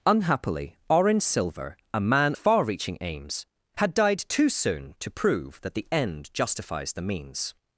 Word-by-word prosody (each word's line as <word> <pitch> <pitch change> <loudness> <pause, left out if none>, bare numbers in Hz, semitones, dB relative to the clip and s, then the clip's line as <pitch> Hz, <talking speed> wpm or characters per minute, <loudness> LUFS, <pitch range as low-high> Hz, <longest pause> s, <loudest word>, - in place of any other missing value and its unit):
Unhappily 155 - +2
Orin 195 +7 +6
Silver, 75 - -1 0.2
a 110 - 0
man 140 +8 +4
far 215 +5 +4
reaching 95 -5 -4
aims, 75 -5 -6 0.3
had 205 -5 +1
died 205 -2 +3
too 295 +2 +4
soon 70 - -1
to - - -7
prove 70 0 -1
that - - -7
the - - -5
end 75 -2 -1
justifies - - -2
the - - -8
means. 80 -8 -5
105 Hz, 155 wpm, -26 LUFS, -, 0.3 s, Orin